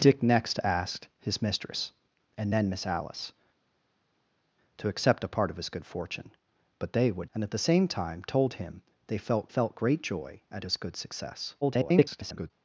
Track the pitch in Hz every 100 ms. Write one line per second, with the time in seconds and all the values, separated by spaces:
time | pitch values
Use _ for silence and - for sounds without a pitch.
0 | 139 135 120 117 - - 101 87 92 -
1 | - _ - - 110 98 - - - _
2 | _ _ _ - 104 110 101 92 98 87
3 | 78 - - _ _ _ _ _ _ _
4 | _ _ _ _ _ _ _ - 107 -
5 | 135 - 101 - 95 85 - 90 - 87
6 | 85 - - _ _ _ _ _ 92 113
7 | 123 90 87 110 104 110 - 175 185 -
8 | 85 85 - 135 131 - 85 90 _ _
9 | - 107 - 110 - - 113 - 117 156
10 | - 92 67 92 _ 101 92 - 92 -
11 | - - - - - - 143 123 - -
12 | 139 - - - 82 _